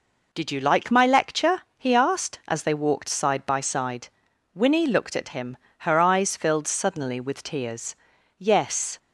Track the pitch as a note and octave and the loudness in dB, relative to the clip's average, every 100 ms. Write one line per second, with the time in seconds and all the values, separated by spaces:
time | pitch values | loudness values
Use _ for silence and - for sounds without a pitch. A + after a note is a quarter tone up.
0 | _ _ _ - D#3 C#3 C#3 F3 - A#3+ | _ _ _ -10 -6 -2 2 2 4 4
1 | B3+ C4 - - D#4 F#4 _ _ B3+ A#3+ | 6 4 2 0 2 0 _ _ 2 4
2 | C#4 F#4 - - - D#3+ - D3+ D3 C#3+ | 4 0 -6 -12 -6 -2 -2 0 0 0
3 | - - D3 C3+ - C3+ - C#3+ B2+ B2 | -4 -2 -2 -2 -2 -2 -2 -4 -4 -8
4 | - _ _ _ _ E3+ B3+ D#4+ D#4+ F3+ | -14 _ _ _ _ 0 2 4 2 0
5 | - - - C#3+ B2 B2+ _ _ - D#3+ | -2 -8 -6 -10 -10 -12 _ _ 0 4
6 | F3+ F#3+ G3 - D#3+ D#3 D3 - G3 D#3+ | 4 2 0 -2 0 0 -2 -2 -2 -2
7 | C3 B2 B2+ C3+ - D3 A#2+ A#2 - - | -6 -4 -6 -8 -8 -6 -6 -8 -12 -16
8 | _ _ _ _ F#3 G3 C3 - - - | _ _ _ _ 2 2 2 -6 -6 -10
9 | _ | _